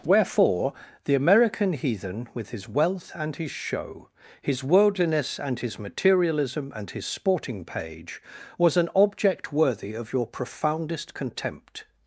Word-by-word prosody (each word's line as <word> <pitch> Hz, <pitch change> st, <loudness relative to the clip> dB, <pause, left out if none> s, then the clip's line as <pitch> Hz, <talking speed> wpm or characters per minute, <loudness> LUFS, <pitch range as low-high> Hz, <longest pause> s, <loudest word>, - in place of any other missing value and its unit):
Wherefore -, -, +3 dB, 0.3 s
the 140 Hz, -, +2 dB
American 195 Hz, -, +5 dB
heathen 115 Hz, -, -4 dB
with 115 Hz, -4 st, -7 dB
his 105 Hz, -5 st, -8 dB
wealth 170 Hz, +5 st, 0 dB
and 155 Hz, -3 st, -4 dB
his 160 Hz, -3 st, -5 dB
show, -, -, -6 dB, 0.3 s
his 135 Hz, -2 st, -2 dB
worldliness 175 Hz, -3 st, +3 dB
and 130 Hz, -3 st, -3 dB
his 120 Hz, -2 st, -5 dB
materialism 150 Hz, -, +1 dB
and 105 Hz, -4 st, -8 dB
his -, -, -7 dB
sporting 130 Hz, -, -2 dB
page, 80 Hz, 0 st, -8 dB, 0.4 s
was 175 Hz, -1 st, +4 dB
an 170 Hz, -1 st, +3 dB
object 200 Hz, -3 st, +3 dB
worthy 130 Hz, -9 st, +1 dB
of 115 Hz, 0 st, -7 dB
your 125 Hz, -3 st, 0 dB
profoundest 155 Hz, +6 st, -4 dB
contempt. -, -, -7 dB
150 Hz, 135 wpm, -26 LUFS, 120-175 Hz, 0.4 s, American